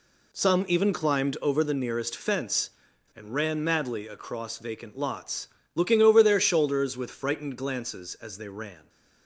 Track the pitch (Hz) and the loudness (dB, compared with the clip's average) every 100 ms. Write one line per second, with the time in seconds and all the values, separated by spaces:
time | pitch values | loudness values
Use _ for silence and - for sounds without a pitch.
0 | _ _ _ - 196 185 175 175 208 - | _ _ _ 0 2 2 2 2 2 2
1 | 156 139 139 135 147 139 151 139 123 117 | 0 2 0 0 0 2 0 0 -2 -2
2 | 113 - - 196 110 - - _ _ _ | -4 -6 -2 -2 -2 -4 -4 _ _ _
3 | _ - 107 131 156 156 156 160 131 113 | _ -18 -6 -2 -2 -2 0 0 -2 -4
4 | 107 101 - 117 113 - 113 113 110 123 | -6 -12 -8 -8 -8 -8 -8 -8 -10 -6
5 | 143 101 - - - _ _ - 180 220 | -4 -4 -8 -10 -10 _ _ -2 2 6
6 | 220 220 214 202 - 170 147 139 139 123 | 8 8 8 4 2 2 2 2 -2 -4
7 | 120 - 139 156 151 123 135 131 113 98 | -8 -4 -4 -2 -6 -6 -4 -4 -6 -10
8 | 90 - 113 101 104 98 107 82 78 _ | -12 -12 -14 -10 -10 -8 -10 -12 -20 _
9 | _ _ | _ _